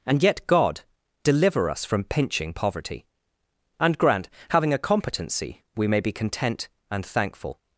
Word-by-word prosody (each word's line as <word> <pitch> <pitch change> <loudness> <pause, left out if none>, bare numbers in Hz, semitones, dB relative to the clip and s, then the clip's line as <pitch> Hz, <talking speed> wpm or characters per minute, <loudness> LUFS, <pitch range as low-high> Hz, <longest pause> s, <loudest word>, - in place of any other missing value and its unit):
And 140 +4 +2
yet 200 +1 +4
God 175 0 +4 0.4
deliver 150 +7 +4
us - - -4
from 105 -2 -1
pinching 95 - -1
poverty; 90 -5 -5 0.7
and 165 -1 +3
grant, 95 - +3 0.2
having 155 -3 +4
a - - +3
competency, 205 +7 -2
we 105 -1 0
may 105 0 +3
be 110 +1 -2
content 110 +3 -3 0.2
and 100 -2 -4
thankful. - - -4
120 Hz, 145 wpm, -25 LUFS, 100-160 Hz, 0.7 s, yet